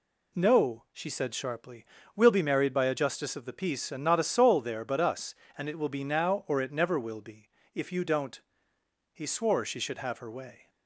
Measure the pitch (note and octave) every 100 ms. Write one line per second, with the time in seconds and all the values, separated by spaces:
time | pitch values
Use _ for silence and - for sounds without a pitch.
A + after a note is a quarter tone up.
0 | _ _ _ - F#3 B3 C3+ A#2 _ -
1 | D#3 - B2+ - C3 A#2+ - A#2 _ -
2 | - - A#3 G3 D3 C#3 C#3 C3 C3 C3
3 | C#3+ - C#3+ C#3+ B2 - F#3 C3+ - C3
4 | D3+ E3+ D#3 - B3+ E3+ A#2 A2 A2+ C#3
5 | E3+ G2+ - - - - D3 D#3+ D3 C#3
6 | C#3 D3+ F3 G3 - C#3+ C3 D3 E3+ D#3+
7 | A2+ A2 G#2+ G#2+ _ _ _ - D3 F3+
8 | E3 D3+ C3+ - _ _ _ _ _ _
9 | _ - D3+ - A3+ D#3 G#2 B2+ - B2+
10 | C3 A#2 A#2+ A#2+ B2+ A2+ _ _